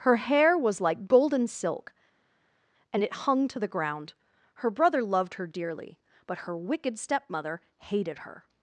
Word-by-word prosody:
Her 250 -2 +6
hair 290 +9 +5
was 215 - 0
like 170 +3 0
golden 260 +1 +6
silk, 235 - -5 1.0
and 210 -3 +1
it - - -4
hung 270 0 +3
to 255 - -9
the 210 -3 -3
ground. 150 -4 -4 0.5
Her 230 - +2
brother 305 -1 +3
loved 185 -3 -1
her 185 - -6
dearly, 165 -1 -9 0.3
but 180 -1 -8
her 175 - -5
wicked 255 - -4
stepmother 165 - -4 0.2
hated 200 -7 -4
her. - - -16
205 Hz, 160 wpm, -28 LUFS, 170-265 Hz, 1.0 s, Her